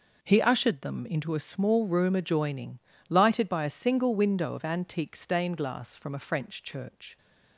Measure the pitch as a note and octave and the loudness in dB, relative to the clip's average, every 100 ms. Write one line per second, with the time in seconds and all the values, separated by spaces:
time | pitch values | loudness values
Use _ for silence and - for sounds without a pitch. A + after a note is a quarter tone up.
0 | _ _ - G#3 - - A#3+ C#3+ C#3+ C3 | _ _ 4 4 6 2 2 0 -6 -6
1 | B2 D#3 D3+ D#3 - - G3+ A3+ G#3+ F3 | -2 -2 -2 -4 -4 -2 2 2 2 2
2 | F#3 F#3+ E3 D#3+ D3 C3+ A#2+ B2 _ _ | 2 0 0 0 0 -4 -8 -12 _ _
3 | _ F3 G#3+ A3+ G3 E3 D3 - A#3+ B3+ | _ 6 6 4 0 0 -2 0 0 2
4 | B3+ G3+ G#3 G3 C#3+ B2 D#3+ E3+ F3+ - | 2 2 2 2 -2 -4 -4 -4 -4 -4
5 | D3 - - F3 F3 E3+ C#3 C3 A#2+ - | -6 -8 -4 -2 -2 -2 -4 -6 -12 -12
6 | D3 C#3 - E3+ - - - C3+ B2 _ | -10 -10 -4 -4 -4 -12 -12 -10 -12 _
7 | - - _ _ _ | -20 -20 _ _ _